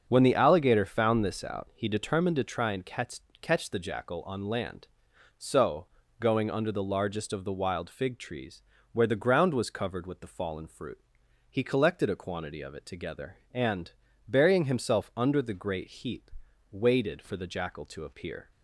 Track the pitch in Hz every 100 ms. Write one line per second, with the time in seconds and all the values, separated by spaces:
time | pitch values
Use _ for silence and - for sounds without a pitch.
0 | _ 123 127 110 131 180 139 107 98 -
1 | 113 117 98 - - - - _ 110 107
2 | - 156 180 156 117 - 117 98 - -
3 | 123 - _ _ - 170 - 101 87 60
4 | - 85 82 98 101 117 95 - - _
5 | _ _ - _ - 139 104 76 - _
6 | _ _ 113 110 107 95 110 101 98 98
7 | 104 104 - 101 95 95 95 87 85 -
8 | 131 123 - 76 67 - _ _ _ 113
9 | 113 110 113 131 185 131 104 - 98 90
10 | 87 87 90 - 87 78 78 - 73 -
11 | _ _ _ _ _ - 123 139 156 -
12 | 127 87 - 85 78 78 69 71 - 90
13 | 87 73 69 - _ 123 120 98 82 _
14 | _ _ - 127 165 190 135 123 - 107
15 | - - 127 147 120 95 101 92 - -
16 | - 95 _ - - _ _ 98 120 127
17 | 98 73 - 95 90 95 90 - 78 -
18 | 76 - 85 - - _